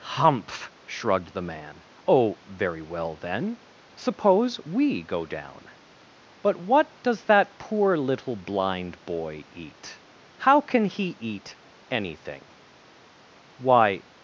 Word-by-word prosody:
"Humph!" - - +2 0.2
shrugged 90 -3 -2
the 95 -2 -6
man. 80 -3 -12 0.2
"Oh, - - +4
very 85 -4 -4
well, 80 0 -7
then. 180 - -5 0.4
Suppose 235 0 +2
we 275 - 0
go - - -5
down." - - -12 0.7
"But 205 -2 +2
what 275 - +2
does 240 -4 -1
that 205 -3 +5
poor 200 -5 +1
little 130 -4 -3
blind 95 -2 -4
boy 80 -4 -7
eat? - - -15 0.4
How 275 +2 +7
can 245 -6 +2
he 190 -2 -4
eat 105 -4 -9 0.3
anything?" - - -6 1.1
"Why 120 -7 +5
130 Hz, 115 wpm, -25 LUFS, -, 1.1 s, How